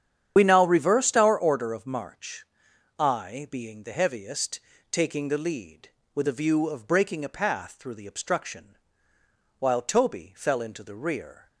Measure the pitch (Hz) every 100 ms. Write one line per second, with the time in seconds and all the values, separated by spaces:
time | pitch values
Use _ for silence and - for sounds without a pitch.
0 | _ _ _ 196 196 185 180 175 143 233
1 | 247 240 214 208 170 135 117 110 131 131
2 | 92 _ - - _ _ _ _ _ -
3 | 147 120 92 127 147 131 113 107 107 113
4 | 180 120 98 139 - - _ _ _ -
5 | 165 147 143 147 165 143 87 78 - _
6 | _ - 139 120 156 156 156 139 107 180
7 | 202 165 143 - 202 110 90 - 131 110
8 | 101 - - 175 - 85 - _ _ _
9 | _ _ _ _ _ _ 131 123 - 220
10 | 262 95 82 - - 131 113 104 104 104
11 | 156 127 76 - _ _